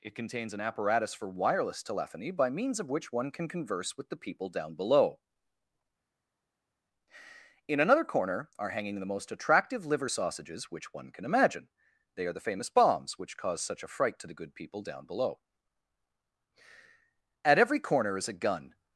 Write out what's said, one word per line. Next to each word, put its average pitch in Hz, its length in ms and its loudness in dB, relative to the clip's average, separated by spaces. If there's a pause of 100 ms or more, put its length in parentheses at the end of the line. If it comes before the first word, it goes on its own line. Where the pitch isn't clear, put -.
It 107 140 -14
contains 113 380 -6
an 104 80 -6
apparatus 110 520 2
for 101 160 -8
wireless 101 540 0
telephony 95 480 -4
by 143 180 4
means 214 300 -2
of 165 100 -4
which 147 240 -4
one 123 180 0
can 170 160 -6
converse 107 480 -4
with - 140 -12
the 165 80 -8
people 95 320 -8
down 80 240 -4
below. 107 460 4 (2500)
In 147 140 0
another 277 240 6
corner 101 540 -2
are 101 120 -4
hanging 104 280 -6
the 95 60 -6
most 98 260 -6
attractive 175 540 2
liver 139 240 0
sausages 85 580 -4
which - 280 -12
one 67 180 -12
can - 140 -12
imagine. 214 440 2 (460)
They 90 100 -2
are 87 80 -2
the 92 80 -8
famous 104 280 -4
bombs 104 480 4
which - 200 -10
cause 87 240 -2
such - 220 -6
a - 40 -12
fright - 320 -2
to - 80 -14
the 80 60 -14
good 78 200 -14
people 92 280 -10
down 71 240 -10
below. 95 340 -2 (2000)
At 151 120 8
every 240 220 4
corner 104 380 2
is 92 100 -4
a 110 60 -6
gun. 85 420 -2 (200)